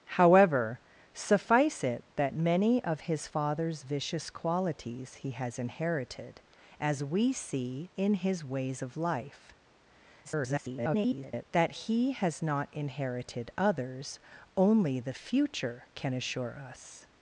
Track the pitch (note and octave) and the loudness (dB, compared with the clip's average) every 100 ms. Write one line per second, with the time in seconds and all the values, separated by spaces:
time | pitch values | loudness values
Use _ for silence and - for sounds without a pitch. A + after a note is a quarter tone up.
0 | - - F3 F#3 G3 C#3 A2+ B2 - - | -4 6 10 10 8 4 0 -4 -12 -20
1 | - - - G#3 - A#3 D4+ - B2+ A#2 | -20 -14 2 2 6 4 4 0 -2 -2
2 | - - C#3 - E3 F3 G#3+ B3 - D#3 | -6 -2 0 2 2 4 4 2 0 -4
3 | - D#3 - D#3 D3 D3+ E3 D#3 C3 C#3+ | -2 -4 -2 -2 -2 0 -2 -4 -4 -4
4 | - D#3+ - - E3 F3 F#3+ D3 A2+ B2 | -2 -6 -6 -6 -2 0 0 -4 -8 -8
5 | B2+ - C3+ B2 B2 B2 A#2+ - E3 D#3+ | -10 -8 -8 -4 -6 -4 -6 -4 -2 -2
6 | B2 - B2 - _ - - - D3+ C#3 | -4 -10 -14 -18 _ -20 -20 -4 -2 -2
7 | C#3+ F3+ B3 B3+ - C#3 B2 C3 F3 - | 0 2 2 0 -4 -4 -4 -6 -8 -2
8 | G3 G3+ F#3 F#3 C#3 C3+ C3 C3 B2+ D3+ | 0 2 0 -2 -4 -4 -2 -4 -6 -4
9 | E3+ C#3 A2 - - - _ _ _ - | -2 -2 -4 -16 -20 -20 _ _ _ -20
10 | - - - D3+ B2 C#3+ - C3 B2 G#3 | -20 -20 -6 -4 -2 -2 -4 -4 0 2
11 | B3 C3+ C3+ A#2+ - F3 E3+ - - A3+ | 2 -2 -6 -10 -2 2 2 -2 -2 0
12 | B3+ C4 F3+ - D#3+ C#3+ C#3 D#3 D3 C3 | 0 0 -2 0 -2 -2 -2 -6 -6 -4
13 | C3 B2 - B2+ A#2 - G3+ D3+ B2+ C3 | -4 -4 -6 -8 -8 0 0 0 -6 -8
14 | C#3+ - - - - - F#3+ A3 D#3+ C3 | -12 -14 -18 -20 -6 2 6 6 4 0
15 | B2+ - - B3+ C#4+ - B2 A#2+ - - | -4 -8 -2 0 0 -2 -6 -6 -16 -6
16 | C#3 B2+ - C3 A#2+ A#2+ C3 - - - | -2 -2 -4 -4 -6 -8 -14 -16 -18 -20
17 | - _ | -20 _